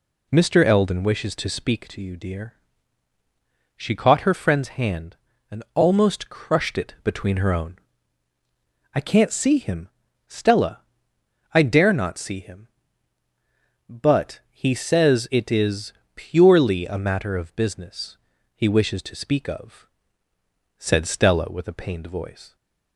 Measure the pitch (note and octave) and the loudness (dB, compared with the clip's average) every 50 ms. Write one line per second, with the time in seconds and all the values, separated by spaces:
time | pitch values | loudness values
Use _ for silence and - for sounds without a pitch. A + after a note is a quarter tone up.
0 | _ _ _ _ _ _ C3+ D#3 F3 - - F3+ D#3+ A2 G#2+ G2+ G2 F#2 F2+ F2+ | _ _ _ _ _ _ 2 2 2 4 2 4 4 6 4 4 2 0 -2 -2
1 | F#2+ G#2+ A2 - - G#2 - - - G2 - - - C3 A#2 - - - - - | -2 -2 -2 -2 -6 -10 -10 -8 -8 -8 -8 -4 -2 -4 -4 -4 -6 -18 -16 -14
2 | G2 F#2 F2+ E2+ F#2 F#2 F#2 G2 G#2+ A#2 _ _ _ _ _ _ _ _ _ _ | -12 -12 -12 -12 -12 -10 -10 -10 -12 -14 _ _ _ _ _ _ _ _ _ _
3 | _ _ _ _ _ _ _ _ _ _ _ _ _ _ _ _ - - A2 - | _ _ _ _ _ _ _ _ _ _ _ _ _ _ _ _ -8 -8 -8 0
4 | - B2+ C3+ - - G3+ F3 - - E3 D3 C#3+ C3 - - - B2 G#2+ F2+ D#2+ | 4 4 4 4 4 -2 -2 0 0 0 0 0 -2 -6 -6 -4 -4 -4 -4 -6
5 | D#2+ E2+ - _ _ _ _ _ _ _ G#2+ A2 - _ _ E3 E3 F3 G3 G3+ | -10 -14 -20 _ _ _ _ _ _ _ -14 -14 -14 _ _ 2 2 4 4 4
6 | G#3 G3+ - - - _ - - - - D#3 D#3+ - - - - - - - _ | 2 2 0 -4 -14 _ -18 -20 -4 -2 -2 -2 -2 -2 -6 -6 -6 -6 -14 _
7 | _ G#2+ - - - G2+ G2 F#2 F#2+ F#2+ F2+ E2+ D#2+ E2 F2 _ _ _ _ _ | _ -6 -6 -2 -4 -2 -2 0 0 0 0 -2 -4 -8 -12 _ _ _ _ _
8 | _ _ _ _ _ _ _ _ _ _ _ _ _ _ _ _ _ _ _ C#3 | _ _ _ _ _ _ _ _ _ _ _ _ _ _ _ _ _ _ _ -8
9 | - - - G#3+ A3 - - - - C4 D4+ C4+ - - F#2 E2 E2+ - _ _ | -4 2 2 2 2 2 -2 -4 0 0 0 0 0 -4 -8 -8 -10 -16 _ _
10 | _ _ _ _ _ _ - - - A3 A#3+ F#3+ G2+ D#2+ - _ _ _ _ _ | _ _ _ _ _ _ -20 0 2 4 4 4 2 0 -4 _ _ _ _ _
11 | _ _ _ _ _ _ _ _ _ _ - D#3+ D#3+ A#2+ G2+ D3+ F3 G#3+ G3+ C3+ | _ _ _ _ _ _ _ _ _ _ 2 2 2 4 4 4 4 4 2 0
12 | F#2 E2+ - - - - G2+ F#2+ - - F2+ G2 A2 _ _ _ _ _ _ _ | -2 -4 -6 -10 -10 -10 -10 -10 -10 -16 -20 -20 -20 _ _ _ _ _ _ _
13 | _ _ _ _ _ _ _ _ _ _ _ _ _ _ _ _ _ - A#2+ A#2 | _ _ _ _ _ _ _ _ _ _ _ _ _ _ _ _ _ -20 -20 0
14 | - D3 C#3+ G2+ E2 - - - _ _ _ _ - B2+ B2 - - - D#3+ E3+ | 2 2 2 2 0 -6 -16 -20 _ _ _ _ -2 -2 -2 -2 -2 0 2 4
15 | E3 D3+ C3 A#2 A#2 - C3 B2 A2+ - A#2+ G#2+ G#2+ G#2 G2+ G2+ G#2 - _ _ | 4 4 4 2 0 -2 -2 -4 -2 0 0 0 0 0 -2 -6 -12 -16 _ _
16 | _ _ _ - - - - D#3+ F3+ F#3+ F#3 E3+ C#3 A2 F#2+ F2+ F2 - G2+ G2 | _ _ _ -20 -16 -2 4 6 8 8 8 6 4 2 0 -2 -4 -6 -6 -4
17 | G2 G2 F#2+ F#2+ - G#2 F#2+ F2+ E2+ - _ - A2+ G#2+ - - F2+ - - - | -2 -2 -2 -2 -4 -4 -4 -6 -6 -6 _ -4 -4 -2 -4 -10 -16 -16 -12 -14
18 | - - - _ _ _ _ _ _ _ _ _ A#2 G#2 G2+ A2 G#2 - - F#2 | -14 -14 -14 _ _ _ _ _ _ _ _ _ 0 2 2 2 2 0 -6 -8
19 | - - - - - - C#3 C#3 _ - D2+ - - A#2 - - _ _ _ _ | -10 -12 -14 -14 -6 -4 -4 -4 _ -8 -10 -10 -14 -20 -20 -20 _ _ _ _
20 | _ _ _ _ _ _ _ _ _ _ _ _ _ _ _ _ - - - D#2+ | _ _ _ _ _ _ _ _ _ _ _ _ _ _ _ _ -4 0 0 0
21 | D#2 - - - A2 F#2+ F2+ E2 D#2 F2 F2+ F2+ F2+ - F2 - - G2+ F2+ E2 | 0 -4 -2 2 2 4 4 2 -2 -6 -10 -10 -10 -10 -14 -12 -10 -10 -10 -10
22 | D#2+ E2+ F2+ F2 - - - - - - _ _ _ _ _ _ _ _ _ | -12 -10 -10 -10 -10 -10 -16 -20 -20 -20 _ _ _ _ _ _ _ _ _